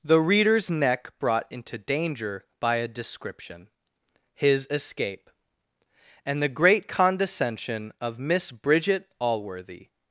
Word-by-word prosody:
The 160 +1 +5
reader's 210 +5 +4
neck 140 -7 -1
brought 115 0 0
into 120 -1 -10
danger 120 -5 -4
by 120 0 +1
a 120 0 -3
description; 110 -5 -9 0.6
his 135 -1 +2
escape; 140 -9 -1 1.0
and 140 +1 -3
the 145 - +2
great 180 +8 +4
condescension 125 - 0
of 120 -1 -6
Miss 165 +6 +1
Bridget 165 - +1
Allworthy. 100 -7 -5
135 Hz, 115 wpm, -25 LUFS, 115-170 Hz, 1.0 s, The